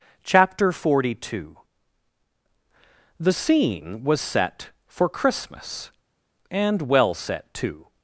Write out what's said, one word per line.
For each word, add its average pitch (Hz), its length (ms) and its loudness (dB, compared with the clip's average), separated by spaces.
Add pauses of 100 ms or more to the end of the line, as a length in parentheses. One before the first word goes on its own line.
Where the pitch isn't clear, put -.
(240)
CHAPTER 190 480 4
forty 135 540 0
two 78 320 -8 (1600)
The 180 140 2
scene 110 720 0
was 147 180 2
set - 480 -2 (180)
for 180 220 -2
Christmas, - 840 -6 (600)
and 208 320 -2
well 123 300 4
set - 400 -8
too. 80 340 -6 (180)